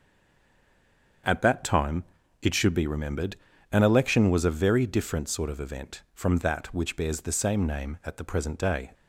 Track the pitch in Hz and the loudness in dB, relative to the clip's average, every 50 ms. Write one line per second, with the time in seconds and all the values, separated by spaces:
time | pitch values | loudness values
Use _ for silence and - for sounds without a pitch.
0 | _ _ _ _ _ _ _ _ _ _ _ _ _ _ _ _ _ _ _ _ | _ _ _ _ _ _ _ _ _ _ _ _ _ _ _ _ _ _ _ _
1 | _ _ _ _ _ 95 90 - - 117 127 - - - - 80 73 71 78 87 | _ _ _ _ _ 0 0 4 4 2 2 2 -2 2 2 2 2 2 -2 -4
2 | - - _ _ _ _ _ _ - 101 87 - - 101 82 90 80 73 76 76 | -6 -8 _ _ _ _ _ _ -2 -2 0 2 2 2 2 2 -2 -2 -2 -4
3 | 76 73 71 71 85 98 - - _ _ _ _ _ _ - 104 104 107 110 127 | -4 -4 -4 -4 -4 -6 -6 -12 _ _ _ _ _ _ 2 4 6 6 6 4
4 | 131 - - 120 107 98 90 87 78 87 78 78 92 95 110 127 127 98 - 107 | 4 4 2 4 4 4 4 4 2 2 0 2 2 2 2 2 0 0 -2 -4
5 | - - - 80 71 - - - 80 73 73 71 71 67 71 65 65 - - - | -2 -2 -4 -6 -4 -4 -6 -4 -4 -6 -6 -8 -8 -8 -8 -12 -12 -12 -16 -20
6 | _ _ _ - - 92 90 85 - 82 76 - - - - 87 85 - - - | _ _ _ -4 0 2 2 4 2 0 -2 -2 -6 -8 -4 -4 -4 -4 -4 -4
7 | 82 80 78 71 - 85 82 - - 101 104 104 92 78 76 71 67 69 76 - | -4 -4 -4 -4 -6 -6 -4 -2 0 0 0 0 0 -2 -2 -4 -6 -8 -10 -10
8 | _ 78 - - 82 - - 85 76 78 78 - 95 95 85 65 65 - - _ | _ -14 -12 -12 -12 -4 -4 -4 -4 -4 -6 -2 -2 -2 -2 -2 -6 -10 -18 _
9 | _ | _